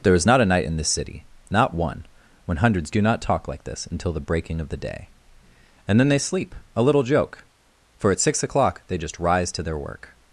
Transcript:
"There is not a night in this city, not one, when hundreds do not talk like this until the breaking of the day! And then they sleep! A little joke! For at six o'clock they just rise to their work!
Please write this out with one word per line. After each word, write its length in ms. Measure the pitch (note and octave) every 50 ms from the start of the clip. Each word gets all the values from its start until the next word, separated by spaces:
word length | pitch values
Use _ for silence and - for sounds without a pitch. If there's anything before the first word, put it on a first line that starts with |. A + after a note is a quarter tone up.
| -
"There 120 | G2+ F2+
is 100 | F2 E2
not 160 | G#2 B2+ C3+
a 40 | A#2
night 200 | F#2+ F#2 F2+ A#1+
in 120 | C#2 E2
this 120 | D#2+ D2+ -
city, 360 | - - - - - - - - - - _ -
not 220 | F#2+ G#2 C3 - E2+
one, 340 | E2 E2+ D#2 - - - - - - _ _ _ _ _
when 140 | - E2+ C#2+
hundreds 300 | - A#2 G#2 F2+ D#2 -
do 120 | - G#2+
not 200 | G#2 A2 A#2 -
talk 260 | - - F#2+ D#2 -
like 180 | - C#2 - _
this 220 | - - - -
until 260 | - F2 E2 - F2 D#2+
the 80 | D#2+
breaking 400 | C#2+ - E2+ E2 - - E2 E2
of 80 | D#2 C#2
the 80 | D2+
day! 320 | C#2 - - G1+ - - - - _ _ - - - _ - _ _ _ _ _ _ _
And 120 | - G2+ A#2
then 100 | C3 C#3+
they 100 | C#3+ C#3
sleep! 360 | - - - F#3+ - - - - - _ _
A 60 | A2+ A#2
little 200 | C#3+ D3 C#3+ B2+
joke! 420 | A#2 D3+ C3 - - - - - _ _ _ _ _ _ _ _ _ _
For 140 | _ - G2+
at 100 | F#2 -
six 220 | - D#3+ D3 - -
o'clock 400 | - - C#3+ B2+ F#2 - - _
they 100 | - F#2
just 220 | E2+ D#2+ - - -
rise 320 | F2 E2+ F2 F#2 F2+ E2+ -
to 100 | - E2+
their 140 | E2 D#2+
work! 400 | D2 C#2 - - - - - _ _ _ _